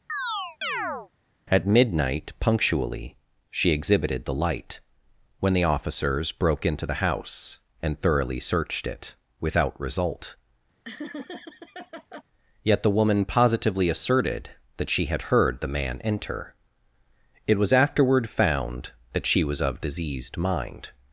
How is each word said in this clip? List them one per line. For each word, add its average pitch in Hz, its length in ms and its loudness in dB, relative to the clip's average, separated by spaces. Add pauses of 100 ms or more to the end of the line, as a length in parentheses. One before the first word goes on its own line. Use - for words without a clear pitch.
(1500)
At - 160 2
midnight 87 760 2
punctually 62 760 -2 (340)
she - 200 0
exhibited 73 560 2
the 69 80 -2
light, 76 460 -4 (600)
when 95 140 2
the 90 100 4
officers 76 680 0
broke 80 340 2
into 80 180 0
the 73 160 -4
house - 600 -2 (200)
and 76 180 -2
thoroughly 67 400 0
searched - 480 -2
it, - 280 -8 (260)
without 78 400 0
result. 82 560 -2 (2250)
Yet 104 200 2
the 107 80 4
woman 104 340 2
positively 110 640 2
asserted 80 600 0 (260)
that - 140 -4
she 82 160 0
had 76 160 -4
heard 73 380 2
the 69 80 -4
man 67 360 -4
enter. - 500 -4 (920)
It 104 120 4
was 104 140 4
afterward 131 560 4
found 65 640 0 (240)
that - 120 -2
she - 160 2
was 71 200 2
of 67 180 0
diseased 73 560 -2
mind. 78 540 -4 (220)